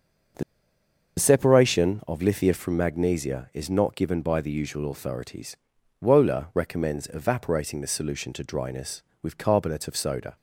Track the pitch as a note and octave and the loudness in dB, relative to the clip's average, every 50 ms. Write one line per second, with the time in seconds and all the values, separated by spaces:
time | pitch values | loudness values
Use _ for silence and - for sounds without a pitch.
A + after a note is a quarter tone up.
0 | _ _ _ _ _ _ _ - - _ _ _ _ _ _ _ _ _ _ _ | _ _ _ _ _ _ _ -12 -12 _ _ _ _ _ _ _ _ _ _ _
1 | _ _ _ - - - C#3 C3 - C3 C3 B2+ B2+ B2 - F2 E2+ F2+ G2+ A2 | _ _ _ 0 4 4 4 6 8 6 8 8 8 6 4 2 2 2 0 -2
2 | - - E2 D2 F2+ G#2 G2+ - F#2+ F#2 E2+ - - F#2 F2 E2+ F2 E2+ D2+ E2+ | -6 -8 -6 0 2 0 2 4 2 2 2 2 -2 -2 0 0 0 0 0 0
3 | F2+ F2+ F2+ E2 C#2 C#2 C2 C2 C2 - _ D2 D2 D#2+ F#2+ G2+ G#2 - - - | 0 2 0 0 -2 -4 -6 -6 -8 -10 _ -10 -6 -2 0 2 2 0 0 -2
4 | G2 E2 F2+ E2+ D2 E2 D#2+ D#2+ D2+ D2 D2 D2+ D2 C#2 - D2 D2 C#2+ C2+ - | -2 -2 -2 -2 0 0 0 0 -2 -2 -4 -4 -4 -6 -6 -6 -6 -6 -8 -8
5 | - C2 C2 A#1+ B1 - - - - - - _ _ _ _ _ _ _ _ _ | -8 -8 -8 -8 -10 -12 -14 -14 -14 -16 -18 _ _ _ _ _ _ _ _ _
6 | F#2 A2 C#3 D3+ C3+ D#2+ C2 C2 D2 - _ F2 E2 - - F2 D#2+ D#2 D2 D2 | 4 6 6 6 6 4 0 -2 -6 -2 _ -2 -2 0 -4 -2 -2 -2 -2 -4
7 | C#2 - - D#2 C#2+ - B2 B2 - - E2 D#2 D2+ - - D2 C#2+ - - - | -8 -10 -12 -4 -2 -2 -2 -2 -2 -2 -2 -2 -2 -4 -8 -8 -6 -6 -6 -6
8 | D#2 D2 C#2+ - - - B1+ - D2 - - D2 B1+ C2 C2 C2 C2 - - - | -4 -6 -6 -6 -8 -10 -10 -10 -10 -6 -6 -6 -4 -4 -8 -10 -10 -10 -14 -14
9 | _ _ _ _ - D#2+ - - - G#2+ G#2+ G#2 - E2 D#2 D2 - - - - | _ _ _ _ -10 -10 -10 -2 2 4 4 4 4 0 -4 -4 -6 -8 -6 -4
10 | - D2+ C2+ B1 - - - _ | -4 -4 -4 -4 -8 -10 -14 _